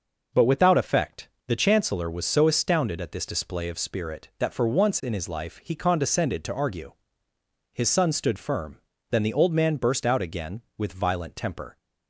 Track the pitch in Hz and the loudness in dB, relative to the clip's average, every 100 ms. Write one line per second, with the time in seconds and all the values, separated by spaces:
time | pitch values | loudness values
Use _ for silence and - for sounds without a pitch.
0 | _ _ _ 127 120 135 185 156 - 123 | _ _ _ 4 4 6 6 6 4 0
1 | 80 - - _ - 120 190 220 - 90 | 0 -10 -20 _ -6 0 4 2 2 -2
2 | 85 85 - 147 156 151 - 170 120 87 | -2 -4 0 4 4 2 0 0 0 -2
3 | 87 92 - - - 90 85 85 - 98 | -6 -6 -6 -6 -4 -4 -4 -4 -6 -6
4 | 82 78 - _ 123 - 117 135 208 - | -6 -8 -14 _ -4 0 0 4 2 0
5 | 127 104 87 80 82 - - 160 180 170 | -4 -4 -4 -6 -6 -10 -10 -2 0 2
6 | 135 - 156 82 - 123 143 92 67 _ | 2 0 0 -2 -6 -4 -4 -4 -12 _
7 | _ _ _ _ _ _ _ - 120 - | _ _ _ _ _ _ _ -4 0 2
8 | 175 151 131 101 - 123 78 - _ _ | 2 2 -2 -2 -2 -4 -4 -14 _ _
9 | _ 113 107 117 175 160 160 147 123 135 | _ 0 2 2 2 4 0 2 0 0
10 | 120 127 87 82 80 90 _ - 104 92 | 0 0 -2 -6 -8 -10 _ -6 -6 0
11 | 92 92 85 - 104 85 62 _ _ _ | 0 0 -4 -6 -6 -6 -12 _ _ _